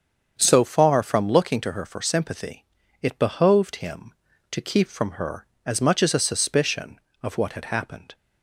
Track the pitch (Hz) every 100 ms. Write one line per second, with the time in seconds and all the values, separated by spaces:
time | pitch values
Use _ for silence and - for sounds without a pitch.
0 | _ _ _ - - 135 120 - 156 135
1 | - 110 101 143 - 120 101 85 - -
2 | - 165 165 - 92 - _ _ _ _
3 | 139 - 107 - 175 202 190 - 87 76
4 | 113 _ _ _ _ - - 202 185 -
5 | 104 - 80 - _ _ - 113 135 180
6 | 175 143 - - - 143 143 - - -
7 | _ _ 110 - 101 - - 113 - -
8 | - - _ _